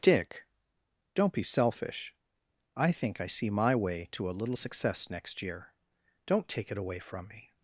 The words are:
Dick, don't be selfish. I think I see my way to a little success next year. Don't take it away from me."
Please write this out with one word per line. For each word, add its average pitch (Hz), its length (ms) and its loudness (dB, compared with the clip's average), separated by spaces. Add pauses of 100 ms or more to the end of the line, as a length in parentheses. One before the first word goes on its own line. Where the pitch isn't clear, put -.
Dick, - 440 4 (680)
don't 196 180 4
be 101 120 -2
selfish. - 720 0 (600)
I 151 160 4
think 107 300 -4
I 87 60 -4
see 107 240 0
my 110 240 4
way 90 360 -2
to - 160 -6
a 90 40 -2
little 113 260 -2
success - 540 2
next - 320 -8
year. 90 320 -10 (520)
Don't 202 220 0
take - 240 -6
it 101 60 -4
away 92 220 -6
from 92 280 -12
me." - 220 -20 (140)